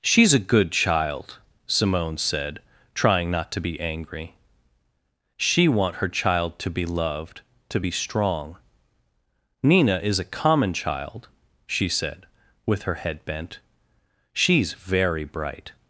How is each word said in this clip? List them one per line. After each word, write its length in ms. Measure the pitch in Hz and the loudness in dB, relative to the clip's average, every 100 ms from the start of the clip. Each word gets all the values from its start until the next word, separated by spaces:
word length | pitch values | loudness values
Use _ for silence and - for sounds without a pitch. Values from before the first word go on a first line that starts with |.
"She's 300 | - - 220 | 4 6 6
a 60 | 135 | 4
good 320 | 95 113 87 | 4 4 4
child," 680 | - 98 80 78 69 - - _ _ - | 0 0 0 0 -6 -10 -20 _ _ -4
Simone 500 | - 101 92 82 80 | 0 2 0 -2 -4
said, 440 | - 78 71 73 _ _ _ | -4 -4 -6 -10 _ _ _
trying 360 | - 113 92 85 | 0 2 2 0
not 220 | 87 80 | -4 -4
to 100 | - | -6
be 200 | 85 80 | -6 -6
angry. 560 | 82 80 80 78 80 _ _ _ _ _ _ _ _ _ _ - | -6 -8 -10 -12 -12 _ _ _ _ _ _ _ _ _ _ -6
She 300 | - - 175 | 0 4 4
want 300 | 110 92 - | 4 0 -2
her 120 | 92 | -4
child 500 | - 104 87 85 - | -2 0 0 -2 -4
to 120 | 95 | -6
be 140 | 85 | -4
loved, 560 | 85 85 82 76 82 - _ _ _ | -4 -2 -2 -4 -10 -16 _ _ _
to 120 | 101 | -4
be 120 | 87 | -2
strong. 680 | - - 110 101 80 73 85 _ _ _ _ _ _ _ _ _ _ | -4 -4 0 0 -2 -6 -16 _ _ _ _ _ _ _ _ _ _
"Nina 360 | 135 185 127 92 | 4 6 4 2
is 200 | 104 95 | 0 -2
a 40 | |
common 500 | 87 - 156 156 101 | -4 0 2 4 2
child," 540 | 82 - 69 73 113 - _ _ _ - | -2 -4 -6 -8 -12 -18 _ _ _ -8
she 220 | - 92 | -2 -2
said, 380 | - 78 - - _ _ _ - | -2 -6 -8 -20 _ _ _ -2
with 180 | 101 | -2
her 120 | - 85 | -2 -4
head 280 | 85 78 - | -4 -6 -6
bent. 340 | 78 80 - _ _ _ _ _ _ _ | -8 -8 -14 _ _ _ _ _ _ _
"She's 400 | - - 175 90 | -2 4 4 2
very 500 | - 92 92 92 82 | -4 0 2 2 0
bright." 480 | 76 78 73 71 - - | -4 -6 -6 -8 -18 -20